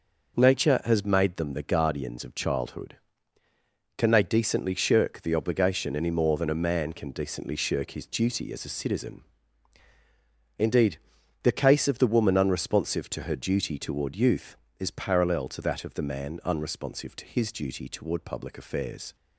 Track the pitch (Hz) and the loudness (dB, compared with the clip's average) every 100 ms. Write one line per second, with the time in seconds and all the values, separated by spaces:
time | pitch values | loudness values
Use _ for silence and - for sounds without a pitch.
0 | _ _ _ - 127 131 156 131 113 110 | _ _ _ 4 6 6 2 2 4 2
1 | 101 95 95 90 76 69 71 85 80 71 | 4 4 2 0 -4 -4 0 2 2 0
2 | 62 60 60 - - 67 58 - 50 - | -6 -8 -10 -6 -2 -2 -2 -8 -12 -16
3 | _ _ _ _ _ _ _ _ _ - | _ _ _ _ _ _ _ _ _ 0
4 | 110 113 98 110 113 - 90 95 - 113 | 4 4 4 0 2 -2 -2 -2 2 4
5 | 87 - 82 80 80 85 95 92 - 71 | 2 -4 -2 -2 0 0 0 0 -4 -2
6 | 85 82 80 76 80 78 85 85 78 - | 0 2 2 0 0 0 0 0 -4 -6
7 | 73 67 76 - - 73 - 71 69 76 | -10 -6 -8 -8 -8 -6 -2 -2 -2 -8
8 | - - 117 - 53 57 - - 123 98 | -8 -2 -2 -2 -8 -8 -10 -8 -4 -4
9 | 58 52 _ _ _ _ _ _ _ _ | -6 -12 _ _ _ _ _ _ _ _
10 | _ _ _ _ _ - 110 120 110 - | _ _ _ _ _ -2 2 4 4 0
11 | _ _ _ _ 123 - 135 143 - 123 | _ _ _ _ 0 4 4 4 2 2
12 | 120 113 107 95 95 90 - 104 80 90 | 4 4 4 4 4 0 2 0 0 -6
13 | - - 76 71 87 98 - 71 - 71 | -4 -8 -4 -4 0 0 0 -6 -4 -4
14 | 71 82 123 87 - - _ _ 92 - | -4 2 2 2 -4 -20 _ _ -8 -6
15 | - 90 87 82 65 - 85 76 78 - | 0 2 2 0 -4 -4 -4 -4 -6 -6
16 | 73 69 71 82 - 80 76 - 69 - | -4 -4 -6 -6 -2 -2 -4 -8 -10 -8
17 | 67 - - 123 110 - 71 - 64 - | -12 -14 -6 -4 -4 -6 -8 -8 -12 -10
18 | 78 85 - 55 65 - - 76 64 50 | -6 -6 -6 -8 -8 -12 -8 -6 -6 -10
19 | - _ _ | -14 _ _